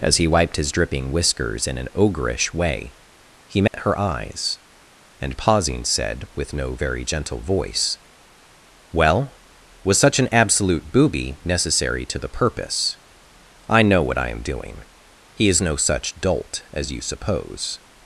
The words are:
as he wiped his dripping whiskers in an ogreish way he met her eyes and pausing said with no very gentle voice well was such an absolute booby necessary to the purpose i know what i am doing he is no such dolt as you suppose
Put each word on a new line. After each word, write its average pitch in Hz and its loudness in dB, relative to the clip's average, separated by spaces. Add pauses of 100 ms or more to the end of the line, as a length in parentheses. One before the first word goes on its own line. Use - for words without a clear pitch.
as 82 2
he 85 4
wiped 85 2
his 73 -2
dripping 67 -2
whiskers 62 -2
in 65 -4
an 64 -8
ogreish 76 0
way 80 -4 (500)
he - 0
met - 2
her 101 0
eyes 78 -4 (640)
and 69 -6
pausing 76 0
said 57 -4
with - -6
no 67 -4
very 64 -4
gentle 76 -4
voice 71 -2 (920)
well 82 4 (520)
was 95 4
such 143 4
an 127 2
absolute 101 2
booby 67 2
necessary 73 0
to - -6
the - -6
purpose - -2 (720)
i 113 6
know 95 6
what 64 0
i 64 -2
am 57 -8
doing 60 -8 (500)
he 107 4
is 90 4
no 80 0
such - -2
dolt - -2 (100)
as 69 -4
you 62 -8
suppose - -6 (260)